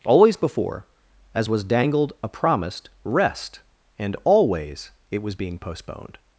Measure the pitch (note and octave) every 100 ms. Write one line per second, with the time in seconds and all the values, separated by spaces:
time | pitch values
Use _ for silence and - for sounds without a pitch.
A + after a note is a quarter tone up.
0 | - C#3+ A3 G3+ D#3 - G2 G2+ - _
1 | _ _ _ - A2 A2 G2 A#2+ C#3 D3
2 | D3 - A2 - E3 C3 E2 - - _
3 | G2+ D3 E3+ - - - _ _ _ -
4 | G2+ G2 E3 G#3 D3 E2+ D2 D2 - _
5 | _ G#2 G#2 G2 F#2 F2 F#2 E2+ - -
6 | - - _